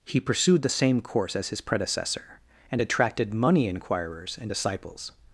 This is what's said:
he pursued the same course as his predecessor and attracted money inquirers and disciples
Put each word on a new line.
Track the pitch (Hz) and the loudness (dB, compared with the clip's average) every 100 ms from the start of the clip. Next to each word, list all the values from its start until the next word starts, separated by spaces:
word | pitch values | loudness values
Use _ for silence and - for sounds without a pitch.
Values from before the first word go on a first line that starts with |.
he | - 135 | -2 -2
pursued | - 120 - 175 | 0 2 4 4
the | 131 | 4
same | - 131 123 | 2 2 2
course | - 117 92 | 0 -2 0
as | 98 - | -4 -6
his | 107 | -8
predecessor | - 104 92 - - - - - _ _ _ | -2 -2 0 -4 -4 -8 -10 -20 _ _ _
and | 123 | -2
attracted | 113 - 117 - 107 | 0 2 2 2 -2
money | 110 127 175 110 | 2 4 4 4
inquirers | 90 - 92 82 82 90 - | -2 -2 -2 -2 -8 -12 -10
and | - | -8
disciples | 82 104 95 - - - _ - | -4 -4 -4 -10 -14 -16 _ -20